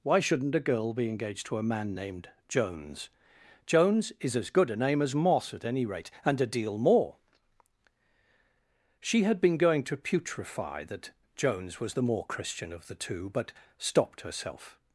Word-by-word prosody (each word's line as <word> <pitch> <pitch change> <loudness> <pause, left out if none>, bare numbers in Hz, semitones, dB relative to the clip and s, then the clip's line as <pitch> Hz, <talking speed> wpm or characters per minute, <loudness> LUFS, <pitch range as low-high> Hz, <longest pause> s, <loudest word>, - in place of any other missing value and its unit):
"Why 190 - +5
shouldn't 150 -5 +1
a - - +5
girl 115 -5 0
be 120 -1 -1
engaged 105 -3 -6
to 115 - -3
a 110 - -3
man 105 -3 -2
named 95 -2 -9 0.2
Jones? 75 -5 -3 0.6
Jones 200 +6 +5
is 130 -3 -2
as 120 - -2
good 185 -1 +5
a 110 - -4
name 140 +5 +2
as 140 -1 0
Moss, 155 +5 +3
at - - -12
any 125 +2 -1
rate; 100 -4 -7 0.2
and 140 -2 +2
a 135 - +4
deal 110 -3 -3
more" 175 - +5 1.8
She 230 -4 +3
had 215 -2 +2
been 175 -3 +5
going 165 -4 +5
to 145 - -4
putrefy 160 +5 -4
that - - -11 0.2
Jones 90 -2 -2
was 115 -3 -5
the 130 - 0
more 115 -2 0
Christian 85 - -6
of 85 - -16
the - - -11
two, 95 +3 -7
but - - -4 0.2
stopped - - +1
herself. - - -9
125 Hz, 175 wpm, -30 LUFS, 105-160 Hz, 1.8 s, Why